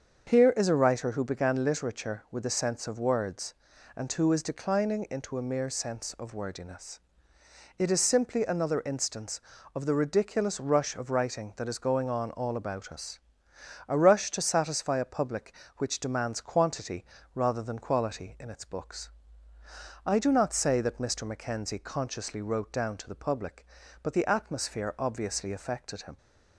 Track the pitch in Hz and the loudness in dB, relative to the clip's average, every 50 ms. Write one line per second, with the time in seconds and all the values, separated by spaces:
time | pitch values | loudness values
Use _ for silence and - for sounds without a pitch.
0 | _ _ _ _ _ - 233 240 247 247 - 220 202 185 165 139 131 127 127 120 | _ _ _ _ _ 6 8 8 8 8 8 6 4 4 6 8 6 6 6 4
1 | - 123 113 143 131 123 135 - 139 131 131 131 131 143 151 - - 120 - - | 0 -2 0 0 -2 -2 0 2 2 2 2 2 2 0 0 0 -2 -6 -6 -4
2 | - 113 107 107 - _ - 120 110 123 - - 131 120 117 - - 120 110 117 | -6 -6 -6 -6 -8 _ -8 -6 -4 -2 -2 0 -2 -2 -2 -4 -8 -10 -6 -2
3 | 117 127 127 117 104 98 92 - - - - _ _ _ - - - - - - | 2 2 2 2 0 -2 -4 -8 -12 -12 -12 _ _ _ -20 -20 -20 -16 -10 -10
4 | 131 131 - - 160 160 160 156 - - 151 - - 196 190 202 214 214 214 214 | -8 -6 0 2 4 4 4 2 0 -4 -8 -6 -2 0 0 0 2 0 -2 -4
5 | 202 - 131 135 - - 135 127 123 127 131 131 131 131 - - - 120 117 117 | -4 -6 -6 -8 -6 -6 -6 -4 -2 -2 -2 -2 -2 -4 -4 -6 -6 -6 -6 -8
6 | - - - - 117 113 113 107 101 98 92 - 87 90 92 - - - - - | -8 -12 -10 -10 -12 -10 -8 -6 -6 -6 -8 -10 -12 -14 -14 -16 -16 -18 -18 -18
7 | _ _ _ _ _ _ _ _ _ - - - - - _ - 185 175 185 175 | _ _ _ _ _ _ _ _ _ -20 -20 -20 -20 -20 _ -2 2 2 4 2
8 | - - 254 247 247 240 - 233 220 - 175 175 165 151 156 143 - 143 139 131 | 4 4 4 4 2 2 0 -2 0 2 2 0 2 2 0 0 0 -2 -2 -2
9 | - - - 110 110 110 - - _ - - - - - _ 139 139 147 147 147 | -4 -4 -6 -10 -10 -10 -12 -12 _ -20 -20 -20 -20 -10 _ -4 0 2 2 2
10 | 151 147 - 202 208 - - 220 208 208 190 - 131 139 147 147 143 - - - | 2 4 2 2 2 2 0 0 0 0 -2 -4 0 2 4 4 2 0 -8 -8
11 | 127 127 131 127 127 127 - 120 107 104 - - 120 120 117 - - 131 131 131 | -6 0 2 2 2 0 -4 -8 -10 -10 -8 -6 -6 -6 -6 -2 0 2 2 2
12 | 131 127 120 117 117 113 - - 127 120 117 117 104 104 95 98 - - 82 - | 0 0 -2 -2 -4 -4 -4 -4 -4 -2 -2 -4 -4 -4 -6 -6 -8 -12 -14 -12
13 | - - - - _ _ _ _ _ _ _ - - - - - - - 139 147 | -12 -12 -14 -16 _ _ _ _ _ _ _ -20 -20 -20 -18 -18 -6 -2 2 8
14 | 160 185 208 202 - - - 190 180 - - 165 160 160 151 - - - 139 131 | 10 10 8 8 2 -6 -4 -2 -2 2 2 2 2 2 -4 -4 -2 0 0 0
15 | 127 - - - 143 123 117 104 - - _ - - - _ - 139 127 - - | 0 -2 -2 -2 -2 -2 -2 -8 -8 -10 _ -20 -20 -20 _ -4 -4 -4 -2 -4
16 | - 131 127 127 120 117 113 - - - - 170 165 165 - - 156 - 92 90 | -4 -2 0 0 0 -2 -4 -6 -10 0 4 4 4 4 2 -6 -8 -8 -8 -8
17 | - - - - - - _ 127 123 123 117 117 110 120 113 113 - - 139 123 | -8 -14 -20 -20 -20 -10 _ 2 2 2 2 0 -4 -6 -8 -8 -2 0 2 2
18 | 113 107 101 - 92 98 - - - 120 104 - - - 98 92 - - - - | 2 0 -4 -8 -14 -14 -14 -14 -14 -14 -12 -14 -12 -10 -8 -10 -10 -10 -14 -14
19 | - - - - _ - - - - - - - - - - - - - - - | -14 -14 -18 -20 _ -20 -20 -20 -20 -20 -20 -20 -20 -20 -18 -18 -18 -18 -20 -8
20 | - 165 196 220 - 285 277 254 214 - - - - 151 131 123 117 117 - - | -2 2 2 4 4 4 4 4 4 2 0 0 2 4 4 4 2 0 -2 -2
21 | 123 113 - - 123 107 110 - - - 117 110 104 - 107 98 - - - 147 | -4 -4 -4 -4 -4 -8 -8 -8 -6 -6 -4 -4 -4 -6 -6 -8 -8 -6 -4 -4
22 | 131 120 - 117 104 - - 107 104 104 110 110 104 - - 127 117 110 104 98 | -4 -4 -6 -8 -8 -8 -8 -6 -2 -2 -2 -2 -2 -2 -2 -2 -2 -2 -4 -8
23 | - - 101 - - 147 143 123 101 85 _ - _ - - - - - - - | -10 -12 -12 -6 -2 -2 -2 -2 -4 -8 _ -14 _ -20 -20 -20 -20 -20 -20 -8
24 | - 156 - 180 - - 202 220 - - 156 120 - - - 113 104 104 - - | -6 -2 0 0 2 2 2 0 0 -6 -6 -6 -6 -6 -4 -4 -4 -4 -2 -2
25 | 131 127 113 117 110 98 - - - 98 98 95 - - 123 120 _ - - - | -4 -4 -2 -2 -4 -4 -4 -6 -6 -6 -8 -6 -6 -6 -6 -6 _ -12 -12 -12
26 | - - 73 _ _ _ _ _ _ _ _ | -12 -14 -16 _ _ _ _ _ _ _ _